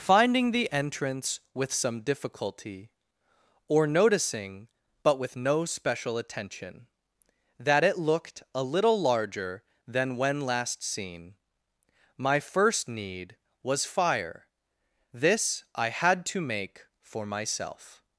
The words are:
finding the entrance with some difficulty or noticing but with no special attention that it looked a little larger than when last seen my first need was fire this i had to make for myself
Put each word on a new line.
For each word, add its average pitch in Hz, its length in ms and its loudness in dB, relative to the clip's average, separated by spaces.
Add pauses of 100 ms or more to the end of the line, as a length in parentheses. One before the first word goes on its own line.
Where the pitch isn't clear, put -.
finding 247 480 6
the 233 220 0
entrance 139 680 -4 (120)
with 131 200 -2
some 117 260 -2
difficulty 107 880 -6 (800)
or 156 180 6
noticing 147 840 2 (360)
but 147 140 4
with 127 180 -6
no 143 300 0
special 120 500 -4
attention 113 720 -10 (760)
that 147 240 4
it 180 140 2
looked 160 440 -2 (120)
a 131 100 -2
little 202 340 2
larger 107 640 -2 (240)
than 127 300 -2
when 139 240 0
last 123 420 -4
seen 90 520 -8 (840)
my 139 240 0
first - 480 0
need 95 480 -8 (260)
was 135 220 0
fire 135 600 0 (680)
this 160 520 2 (120)
i 117 140 0
had 175 380 2
to 190 120 -4
make 110 460 -6 (160)
for 107 240 -10
myself - 760 -8 (180)